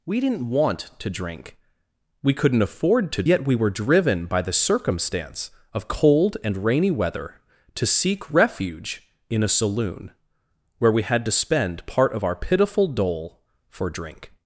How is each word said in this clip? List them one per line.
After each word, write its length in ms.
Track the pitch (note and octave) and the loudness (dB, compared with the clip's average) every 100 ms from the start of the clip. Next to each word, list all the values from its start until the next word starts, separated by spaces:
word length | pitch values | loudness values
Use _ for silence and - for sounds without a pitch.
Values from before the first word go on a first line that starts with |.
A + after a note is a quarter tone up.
We 140 | - A3+ | -4 -2
didn't 300 | C4+ G#3+ A#2+ | 0 -2 -2
want 420 | C3 D3 F2 - - | 0 0 -2 -10 -10
to 100 | G#2+ | -8
drink. 480 | F#2 F2 E2 - - _ _ _ _ _ _ | -6 -8 -10 -16 -20 _ _ _ _ _ _
We 100 | C3+ | -2
couldn't 280 | C3+ D3 B2 | 2 2 4
afford 500 | G2+ - E3 B3 F#3 | 2 0 2 2 0
to 100 | - | -2
yet 220 | E3 F3+ C3+ | 2 2 2
we 100 | A#2+ | 2
were 140 | A2 | 2
driven 560 | F#2+ G#2+ F3 E3 F2+ E2+ | 0 2 2 4 -2 0
by 160 | F#2 | -2
the 100 | F2+ | 0
circumstance 1000 | - - A3+ - F2+ - F2+ D2+ - - _ _ | -2 0 0 0 -2 -4 -6 -6 -12 -14 _ _
of 140 | A2 - | -10 -6
cold 500 | - D3+ D3 G3+ - | 4 6 6 2 0
and 220 | A2 F#2+ | -4 -2
rainy 260 | G#2+ C3+ G3 | 0 2 2
weather 500 | C3 F2 D#2+ C#2+ - _ _ _ | 0 -2 -4 -12 -16 _ _ _
to 120 | - A#2+ | -4 -2
seek 460 | - F#3 G3 - | 0 0 -2 0
refuge 800 | D3 A#3 - F#2+ D#2 - - _ _ _ | 2 2 0 -8 -6 -12 -14 _ _ _
in 120 | A2 | 0
a 60 | G#2+ | 0
saloon, 640 | - G#2+ G#2 G#2 F2+ F#2 _ _ _ _ _ _ _ | 0 0 -2 -4 -6 -14 _ _ _ _ _ _ _
where 140 | A#2 | 2
we 100 | A2+ | 4
had 220 | G#2 A#2+ | 0 -2
to 80 | A2+ | 0
spend 540 | - - D#3 G2 E2 - | -4 -2 -2 -2 -6 -4
part 280 | - B2+ | 0 0
of 100 | G#2+ | 0
our 120 | F#2+ F2+ | -4 -4
pitiful 520 | - F#3 G3+ - F#3+ | 0 2 2 2 0
dole 540 | A2 F#2 E2 E2 _ _ _ _ | 0 -2 -2 -8 _ _ _ _
for 220 | - F#2 | -6 -6
drink. 420 | D#2 E2 - - _ | -4 -10 -14 -20 _